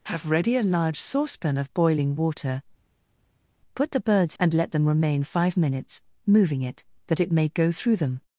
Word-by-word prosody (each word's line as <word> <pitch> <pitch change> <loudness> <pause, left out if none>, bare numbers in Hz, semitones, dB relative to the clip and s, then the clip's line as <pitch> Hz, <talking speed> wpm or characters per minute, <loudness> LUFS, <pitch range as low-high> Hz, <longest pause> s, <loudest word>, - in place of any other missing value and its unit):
Have 165 -2 -6
ready 175 +11 +2
a 250 - 0
large 165 -5 0
saucepan 270 - 0
of 140 0 -5
boiling 155 -5 +1
water, 150 -4 -3 1.1
put 285 +3 -1
the 265 - -1
birds 195 -7 +2
and 170 -2 +2
let 165 +1 +1
them 150 -1 +1
remain 150 -2 +1
five 175 +4 -1
minutes, 135 -6 -1 0.2
moving 195 -10 +4
it, 125 0 -7 0.2
that 165 +1 0
it 175 -1 0
may 160 -1 +3
go 165 +2 +1
through 225 +6 +1
them. 135 -8 -3
165 Hz, 180 wpm, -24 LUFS, 150-180 Hz, 1.1 s, moving